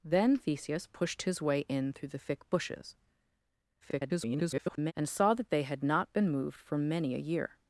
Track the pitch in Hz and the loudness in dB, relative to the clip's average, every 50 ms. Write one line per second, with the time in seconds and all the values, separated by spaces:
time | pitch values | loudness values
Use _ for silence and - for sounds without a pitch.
0 | - 156 165 185 208 247 277 262 - 156 147 139 - - 151 180 - - - - | 0 4 4 4 6 6 4 4 2 -2 -2 -2 -4 -4 -4 -4 -6 -10 -4 -2
1 | 175 165 - - - 190 180 - 156 151 143 143 143 - 139 135 135 135 135 - | -2 -2 -2 -4 -2 -2 -2 0 0 0 0 0 0 -2 -2 -2 -2 -4 -4 -6
2 | - 139 - 139 - - 143 - - _ - 170 - - - - - - - _ | -10 -10 -10 -10 -4 -6 -6 -6 -2 _ 0 0 0 -2 -8 -10 -12 -20 -20 _
3 | _ _ _ _ _ _ _ _ _ _ _ _ _ _ _ _ _ - - 135 | _ _ _ _ _ _ _ _ _ _ _ _ _ _ _ _ _ -6 -4 -4
4 | 139 135 175 175 - 113 123 147 170 170 165 175 - 175 - - 151 156 - - | -2 -2 -2 -2 0 -2 0 0 0 0 0 -2 -2 -2 -2 -2 -2 -2 -2 -2
5 | 151 147 - - 196 208 226 233 233 _ - 151 139 131 143 135 139 143 151 170 | -4 -4 2 2 4 4 4 2 0 _ 0 0 0 0 -4 -2 2 2 2 2
6 | 190 _ _ 208 208 180 143 135 135 147 - - - - 151 147 147 151 160 170 | 2 _ _ 2 2 2 2 0 -2 -4 -8 -10 -8 -4 -2 0 0 0 0 0
7 | 160 131 123 139 143 151 170 160 - - - _ _ | -2 -2 -2 -4 -4 -2 -2 -2 -2 -4 -8 _ _